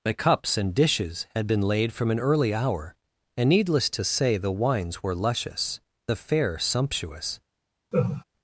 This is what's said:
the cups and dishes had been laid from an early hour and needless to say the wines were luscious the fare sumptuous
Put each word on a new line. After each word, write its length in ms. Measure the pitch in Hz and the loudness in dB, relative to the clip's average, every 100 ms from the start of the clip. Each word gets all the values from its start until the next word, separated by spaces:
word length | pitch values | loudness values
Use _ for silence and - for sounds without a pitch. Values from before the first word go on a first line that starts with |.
the 120 | 110 | -4
cups 420 | 113 165 160 - - | 0 2 2 0 -2
and 160 | 98 | 0
dishes 540 | 92 156 - 85 85 - | 2 2 2 -4 -8 -6
had 100 | 110 | -4
been 160 | 107 107 | 0 2
laid 320 | 98 104 113 | 2 2 0
from 160 | - 113 | -2 0
an 100 | 113 | 0
early 360 | 131 151 117 | 2 2 2
hour 400 | 107 131 90 78 _ _ _ _ - | 0 -2 -2 -6 _ _ _ _ 0
and 100 | 123 | 4
needless 400 | 190 185 147 - | 4 4 2 0
to 120 | - | -2
say 340 | 98 - 131 104 | -4 0 2 2
the 140 | 98 | 0
wines 520 | 95 123 120 87 90 | 0 0 0 -2 -4
were 100 | 98 | -4
luscious 680 | 87 110 120 - - - - _ _ - | 0 0 -2 -6 -6 -6 -8 _ _ -4
the 80 | |
fare 420 | 113 - 156 117 82 | -4 0 0 0 -2
sumptuous 800 | - 123 139 - 82 76 - - _ _ _ _ _ 170 - - - _ | -2 0 0 -2 -6 -8 -10 -10 _ _ _ _ _ 0 0 -2 -10 _